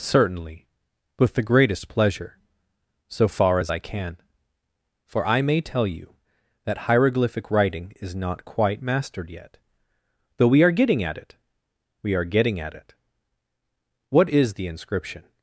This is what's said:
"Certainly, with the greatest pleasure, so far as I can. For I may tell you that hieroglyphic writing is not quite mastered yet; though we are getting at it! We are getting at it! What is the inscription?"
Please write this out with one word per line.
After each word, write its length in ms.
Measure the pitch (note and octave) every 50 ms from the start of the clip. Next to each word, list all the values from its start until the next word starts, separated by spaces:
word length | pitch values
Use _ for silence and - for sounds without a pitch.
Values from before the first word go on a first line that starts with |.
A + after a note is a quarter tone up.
"Certainly, 640 | - - - C#3+ A#2 F#2 F2+ F2 E2 D#2+ E2 - _ _ _ _ _ _ _ _ _ _ _ -
with 160 | C3 A2+ -
the 80 | - A2
greatest 440 | G#2 A#2+ C3 C#3 A2 F#2+ - -
pleasure, 520 | - - A#2 G#2+ G#2 G2+ - F2 - _ _ _ _ _ _ _ _ _ _ _ _ _ _ _
so 200 | _ - - A#2
far 320 | G2 - - G2+ F#2 F#2
as 160 | F2+ F2+ E2
I 100 | E2 F2
can. 380 | - - - G#2 F#2 F2 F2 _ _ _ _ _ _ _ _ _ _ _ _ _ _ _ _ _ _
For 200 | _ - A2+ D#2
I 140 | G2 A2+ C3
may 220 | C#3 C#3+ D3+ E3
tell 260 | D#3 - - B2+ A2+
you 280 | G2 E2+ E2 E2+ - _ _ _ _ _ _ _ _ _ _ _
that 140 | G#2+ G2+ -
hieroglyphic 720 | - - A#2 A#2+ C3+ C3+ B2 B2+ B2 A#2 - A#2 - -
writing 440 | G#2 G#2 G2+ F#2+ E2+ F#2+ F2+ G2 - _
is 120 | G2+ F2+ F2+
not 300 | F#2 F#2 F2+ F2+ - _
quite 400 | - - - G#2+ G2 G#2 A2+
mastered 480 | B2 B2 B2+ C#3 C3+ - - G2 F2 E2
yet; 280 | E2 E2 - - _ _ _ _ _ _ _ _ _ _ _ _ _ _ _ _ _ _
though 100 | B2+ A#2
we 160 | C3 C#3+ E3
are 80 | F3
getting 320 | E3+ F#3+ C4 A#3+ F3+ A#2+ F#2
at 120 | D#2+ D#2
it! 200 | - - _ - _ _ _ _ _ _ _ _ _ _ _ _ _
We 140 | - G#2 F#2+
are 80 | F2+ F2
getting 340 | F2 F#2 G#2+ A#2 A#2+ G#2 E2+
at 160 | D#2 D#2 C#2+
it! 220 | C#2 _ _ _ _ _ _ _ _ _ _ _ _ _ _ _ _ _ _ _ _ _ _ _ _ _ _
What 180 | C3 D3+ F#3 E3+
is 260 | D3 D3 C3+ A2+ G2+
the 120 | - F#2
inscription?" 600 | F2 D#2+ E2 - _ G#2 F2+ - - - E2 _ _ _ _